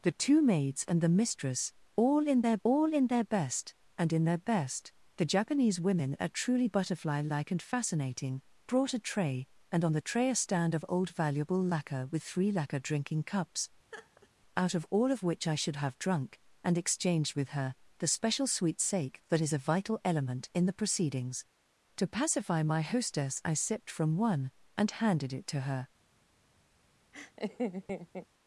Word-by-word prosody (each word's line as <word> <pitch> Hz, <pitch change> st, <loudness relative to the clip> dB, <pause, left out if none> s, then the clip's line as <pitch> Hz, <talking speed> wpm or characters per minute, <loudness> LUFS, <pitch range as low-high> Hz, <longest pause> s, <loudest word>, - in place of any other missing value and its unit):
The 175 Hz, -, +4 dB
two 290 Hz, -, +5 dB
maids 145 Hz, -, +3 dB
and 175 Hz, -2 st, +3 dB
the 170 Hz, 0 st, +3 dB
mistress, 170 Hz, -, +1 dB, 0.2 s
all 285 Hz, +7 st, +4 dB
in 265 Hz, -4 st, +5 dB
their 230 Hz, -1 st, +3 dB
all 300 Hz, +7 st, +4 dB
in 275 Hz, -4 st, +5 dB
their 240 Hz, -1 st, +2 dB
best 195 Hz, -, -2 dB, 0.2 s
(and 170 Hz, -2 st, +2 dB
in 160 Hz, 0 st, +3 dB
their 170 Hz, +1 st, +2 dB
best 170 Hz, -, -2 dB, 0.2 s
the 180 Hz, -, +2 dB
Japanese 210 Hz, -, +2 dB
women 165 Hz, -7 st, +1 dB
are -, -, -1 dB
truly 250 Hz, +6 st, +1 dB
butterfly 180 Hz, -7 st, -1 dB
like 150 Hz, +1 st, -3 dB
and 175 Hz, -3 st, -1 dB
fascinating), 140 Hz, -, -2 dB, 0.2 s
brought 260 Hz, +1 st, +1 dB
a -, -, -1 dB
tray, 140 Hz, -12 st, -2 dB, 0.2 s
and 175 Hz, -2 st, +2 dB
on 165 Hz, -, +3 dB
the 155 Hz, -, +1 dB
tray 245 Hz, -, +1 dB
a -, -, 0 dB
stand 170 Hz, -6 st, +2 dB
of 160 Hz, -, -1 dB
old 180 Hz, 0 st, 0 dB
valuable 160 Hz, +3 st, 0 dB
lacquer 145 Hz, -7 st, -2 dB
with 155 Hz, +2 st, -4 dB
three 190 Hz, +3 st, 0 dB
lacquer 150 Hz, -7 st, -2 dB
drinking 150 Hz, +2 st, -2 dB
cups, 190 Hz, -3 st, -2 dB, 0.9 s
out 180 Hz, 0 st, +1 dB
of 170 Hz, -3 st, -2 dB
all 235 Hz, +7 st, +3 dB
of 250 Hz, -7 st, -2 dB
which 170 Hz, 0 st, -1 dB
I 160 Hz, -2 st, +1 dB
should 155 Hz, +1 st, -1 dB
have 140 Hz, -2 st, -4 dB
drunk, 180 Hz, -9 st, -2 dB, 0.2 s
and 175 Hz, -1 st, +3 dB
exchanged 170 Hz, -4 st, +1 dB
with 140 Hz, -3 st, -2 dB
her, 135 Hz, -3 st, -4 dB, 0.2 s
the 170 Hz, -, -2 dB
special 225 Hz, -, +3 dB
sweet 170 Hz, -8 st, +1 dB
sake 160 Hz, -10 st, 0 dB
that 165 Hz, -2 st, +3 dB
is 155 Hz, -, 0 dB
a 155 Hz, -, +2 dB
vital 190 Hz, +11 st, 0 dB
element 135 Hz, -7 st, -1 dB
in 175 Hz, 0 st, +3 dB
the 190 Hz, 0 st, +1 dB
proceedings. 140 Hz, -, -1 dB, 0.5 s
To 195 Hz, -, +1 dB
pacify 210 Hz, -, +1 dB
my 155 Hz, +1 st, +2 dB
hostess 155 Hz, -, -1 dB
I 165 Hz, -, 0 dB
sipped 205 Hz, +8 st, -1 dB
from 160 Hz, -1 st, 0 dB
one, 170 Hz, -, +1 dB, 0.3 s
and 210 Hz, +1 st, +3 dB
handed 155 Hz, -, 0 dB
it -, -, -8 dB
to 145 Hz, -4 st, -2 dB
her. 135 Hz, -1 st, -4 dB
170 Hz, 175 wpm, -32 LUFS, 145-210 Hz, 0.9 s, two